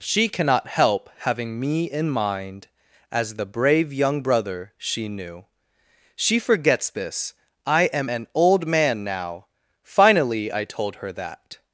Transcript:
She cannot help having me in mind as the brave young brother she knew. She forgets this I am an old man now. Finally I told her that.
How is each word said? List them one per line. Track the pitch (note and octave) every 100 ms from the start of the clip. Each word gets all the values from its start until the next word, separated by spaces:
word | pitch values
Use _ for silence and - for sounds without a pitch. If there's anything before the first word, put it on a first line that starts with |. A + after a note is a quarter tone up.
She | - G3+ A3+
cannot | - D3+ B2+ -
help | - B2+ G2+ - -
having | - A2+ A#2 A2+
me | C3+ D#3 E3+
in | D3 D#3+
mind | B2+ G#2 G2 F#2+ G2 - _ _ _ _
as | A#2+ A2
the | G#2+
brave | G2+ A2+ C3+ D#3 D#3
young | C#3 C#3 D3
brother | B2+ A#2+ G2+ F#2 G2
she | _ - - G#2+
knew. | G2+ F2 F2 G2+ _ _ _ _ _ _
She | - - A3+
forgets | - G3+ D3 B2+ -
this | G#2+ F2+ - - _ _ _ -
I | D#3+ F3+
am | D3 C3
an | A#2+ A2+
old | D#3 F3 F#3+
man | D#3+ E3 D3 A2
now. | G2+ F#2+ F2 F2 _ _ _ _
Finally | _ - G#3 G3+ B2+ A2+ G#2
I | G#2+
told | G#2+ - G#2 -
her | G2
that. | F#2 F2 D#2+ _ - _